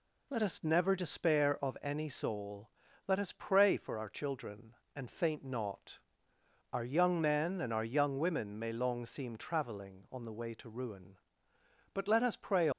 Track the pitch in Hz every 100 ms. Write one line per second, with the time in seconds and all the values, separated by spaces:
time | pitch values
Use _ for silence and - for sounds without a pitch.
0 | _ _ _ 254 208 - 156 160 175 185
1 | 180 - 170 151 143 147 139 127 143 147
2 | 156 - 131 104 101 101 110 _ _ -
3 | - 190 196 - - 196 202 143 - 113
4 | 107 - 143 135 110 104 107 - _ 147
5 | 127 - 165 151 135 127 104 - - -
6 | _ _ _ _ _ _ _ 123 120 147
7 | 180 175 156 147 165 190 123 110 113 135
8 | 143 135 170 151 104 104 113 113 127 120
9 | 120 - 127 113 - 165 123 104 98 95
10 | 104 127 117 110 117 113 117 113 127 98
11 | 98 95 _ _ _ _ _ _ _ -
12 | 190 226 247 - - 190 160